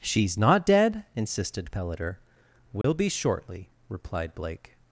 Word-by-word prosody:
"She's 100 -4 +1
not 170 - +5
dead?" 215 +2 +5
insisted 105 -5 -4
Pelliter. 85 -1 -6 0.5
"Will 130 +10 0
be 195 +4 0
shortly," - - -3 0.2
replied 80 0 -7
Blake. 80 -1 -11
105 Hz, 120 wpm, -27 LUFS, -, 0.5 s, not